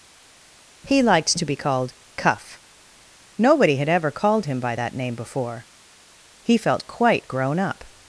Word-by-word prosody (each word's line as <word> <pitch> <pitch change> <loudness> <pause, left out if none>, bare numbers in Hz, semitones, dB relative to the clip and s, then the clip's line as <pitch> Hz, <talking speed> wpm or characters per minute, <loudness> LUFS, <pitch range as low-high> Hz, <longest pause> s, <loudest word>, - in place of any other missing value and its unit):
He 275 -1 +4
liked 180 -11 +4
to 175 - -3
be 145 - -2
called 130 -2 -3 0.2
"Cuff." - - -1 0.8
Nobody 235 - +5
had 145 +2 -2
ever 160 -3 +2
called 210 +5 +1
him 130 -3 -4
by 120 -1 -3
that 120 0 -5
name 125 -2 -5
before. 120 0 -8 0.8
He 235 - +4
felt 220 - -1
quite 235 -4 +1
grown 130 +6 -2
up. 195 - -4
145 Hz, 150 wpm, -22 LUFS, 130-210 Hz, 0.8 s, Nobody